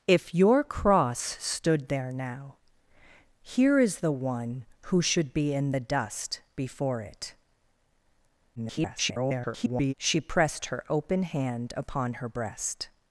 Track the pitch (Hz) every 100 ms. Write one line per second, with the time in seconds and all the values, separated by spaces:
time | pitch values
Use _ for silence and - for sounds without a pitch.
0 | - 175 - 170 196 262 294 - 208 190
1 | 127 120 - - - - 165 156 131 139
2 | 127 131 127 127 139 - _ _ _ _
3 | - - _ _ - - 269 285 240 -
4 | 165 135 131 123 120 127 - _ - 180
5 | 160 180 143 156 147 139 143 135 120 139
6 | 107 - - - _ - 131 - 139 120
7 | 101 - - _ _ _ _ _ _ _
8 | _ _ _ _ _ 120 113 - 160 -
9 | - 117 131 127 120 113 123 123 139 135
10 | - 165 - - 151 - - 127 - 151
11 | - 185 175 151 131 120 120 - 147 139
12 | 123 117 123 123 110 - - - - _
13 | _